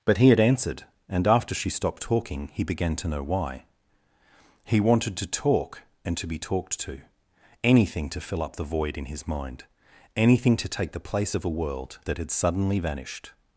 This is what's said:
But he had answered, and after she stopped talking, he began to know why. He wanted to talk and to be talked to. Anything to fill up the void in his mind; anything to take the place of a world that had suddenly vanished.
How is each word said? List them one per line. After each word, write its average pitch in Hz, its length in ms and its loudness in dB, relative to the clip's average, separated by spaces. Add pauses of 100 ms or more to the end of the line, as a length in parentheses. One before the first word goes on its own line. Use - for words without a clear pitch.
But 104 120 4
he 127 120 8
had 117 100 8
answered, 110 440 2 (240)
and 92 200 0
after 113 260 2
she - 160 -4
stopped - 320 -4
talking, 73 520 -4
he - 100 -4
began 82 340 -2
to - 100 -6
know 73 160 -4
why. 71 420 -6 (1000)
He 110 160 2
wanted 110 380 2
to 98 80 -6
talk - 580 -2 (220)
and 87 120 -2
to 85 100 -8
be 82 120 -6
talked - 420 -4
to. 69 200 -10 (640)
Anything 113 460 4
to 80 120 -6
fill 85 220 -4
up 73 120 -8
the 82 80 -6
void 76 340 -2
in 71 80 -6
his 71 220 -10
mind; 67 380 -6 (500)
anything 120 400 6
to - 140 -6
take 90 240 -4
the 85 120 -8
place 104 300 -2
of 92 100 -2
a 82 120 -2
world 71 480 -6
that 78 140 -4
had 80 120 -8
suddenly 98 480 0
vanished. 76 540 -6 (240)